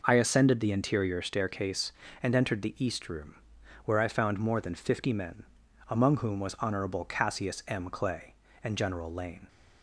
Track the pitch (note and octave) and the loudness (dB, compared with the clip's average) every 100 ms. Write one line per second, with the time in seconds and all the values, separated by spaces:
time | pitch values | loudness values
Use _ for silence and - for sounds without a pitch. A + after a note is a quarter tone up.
0 | - B2 A2+ C3+ C3 A#2+ G#2+ G2 F#2+ G#2+ | 6 4 6 6 6 6 2 0 0 0
1 | F#2 F2+ - G2+ F#2+ - G2 F#2+ - - | 2 -2 -2 -2 -2 -2 -4 -2 -6 -10
2 | - - B2+ B2+ C3 A2 A2 - C3 - | -20 -4 2 2 4 0 -2 -2 -4 -4
3 | - D#2+ D2 - - - - - - G#2+ | -8 -10 -10 -18 -20 -20 -20 -8 0 2
4 | G#2+ - G#2+ G2+ A2 A2+ F#2 F2 - B2+ | 2 2 0 0 0 0 -2 -6 -2 0
5 | C#3 G#2+ F2 - - - _ - - A2+ | 0 -2 -6 -12 -20 -20 _ -20 -4 2
6 | C3 D3 A#2 G2 G2 - A2+ G2+ G2 F#2+ | 4 4 0 -2 -6 -4 -2 -2 -2 -4
7 | E2+ - G#2+ - G2 - - G2+ F2+ - | -6 -2 -2 -2 -6 -6 -8 -8 -6 -4
8 | G2 E2+ - _ _ - A#2+ G#2 G2+ F2+ | -4 -4 -12 _ _ -10 -6 -2 -2 -2
9 | E2 F2 F2 F2+ - _ - _ | -6 -8 -8 -12 -20 _ -20 _